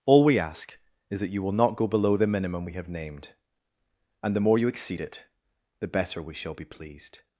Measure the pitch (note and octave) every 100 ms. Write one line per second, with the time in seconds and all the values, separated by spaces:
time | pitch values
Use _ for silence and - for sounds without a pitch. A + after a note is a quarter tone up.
0 | - C#3+ D3 A#2+ D#2+ D#2+ - - _ _
1 | _ G2+ G2 G2 G2 G#2 A#2 A2 A2 G#2+
2 | G#2 G2+ G#2+ G2+ F#2 F2 F2 F2 E2+ E2+
3 | D#2 D2 - _ _ _ _ _ _ _
4 | _ _ G#2+ G2+ G#2 A2+ A#2 A#2+ - E2+
5 | D#2 - - _ _ _ _ _ F#2 F#2+
6 | F2 - D#2+ D2+ D#2+ D#2 D#2+ - D#2 D2
7 | - - _